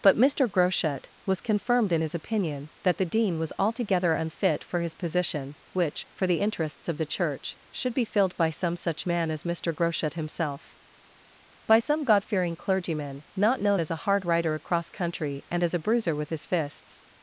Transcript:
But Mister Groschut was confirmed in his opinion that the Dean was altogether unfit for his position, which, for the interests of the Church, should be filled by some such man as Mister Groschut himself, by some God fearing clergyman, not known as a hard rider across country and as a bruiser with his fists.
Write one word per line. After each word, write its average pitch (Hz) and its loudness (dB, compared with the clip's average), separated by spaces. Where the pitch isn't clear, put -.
But 196 4
Mister 262 2
Groschut 180 0
was 190 0
confirmed 220 0
in 165 2
his 160 -2
opinion 156 -4
that 180 2
the 190 2
Dean 190 0
was 160 -2
altogether 185 0
unfit 160 0
for - -4
his 170 -2
position, 160 -4
which, 175 -2
for 190 -2
the 175 2
interests 170 -2
of 160 -2
the 151 -2
Church, - -4
should - -4
be 240 2
filled 196 0
by 160 2
some 175 -2
such - -4
man 170 0
as 156 -4
Mister 170 -2
Groschut 165 0
himself, 151 -6
by 226 8
some 294 2
God 208 4
fearing 180 0
clergyman, 151 -2
not 220 2
known 202 2
as 165 -2
a 160 -6
hard 196 2
rider 165 2
across 170 -2
country 156 -4
and 175 0
as 170 2
a 175 0
bruiser 208 0
with 147 -4
his 156 -4
fists. - -6